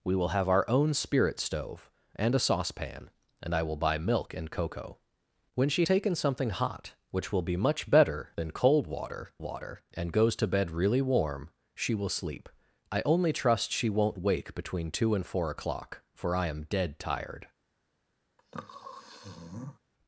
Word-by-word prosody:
We 95 -2 +1
will 90 -1 +1
have 95 +1 +1
our 95 +1 +5
own 145 +5 +4
spirit 140 - +2
stove - - -5 0.2
and 115 +4 +1
a 135 - +4
saucepan, - - -1 0.3
and 85 - -5
I 80 0 +2
will 80 -1 -3
buy 80 0 +1
milk 80 - -1
and 80 0 -7
cocoa. - - -6 0.6
When 130 +3 +2
she 170 +4 +3
taken 190 +2 +3
something 135 -6 0
hot, 95 - -4 0.2
which 95 - -3
will 95 -3 +1
be 90 +1 -2
much - - 0
better - - +5
than 80 -1 -4
cold 140 - +4
water - - -8
water, - - -9
and 85 0 -5
goes 110 +2 +4
to 110 - +1
bed 100 -2 +1
really 100 +10 +2
warm, 80 - 0 0.2
she 115 - 0
will 100 -2 -2
sleep. - - -4 0.4
I - - +1
only 165 +1 +4
trust 115 -4 +2
she 115 - +1
won't 105 -2 0
wake 100 +1 -1
between 85 -3 -5
two 110 +6 +2
and 95 -3 -2
four 85 -4 -2
o'clock, 75 - -7
for 90 0 -2
I 90 -1 +1
am 75 -1 -6
dead 85 -3 -2
tired." - - -6
100 Hz, 165 wpm, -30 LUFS, 85-125 Hz, 0.6 s, our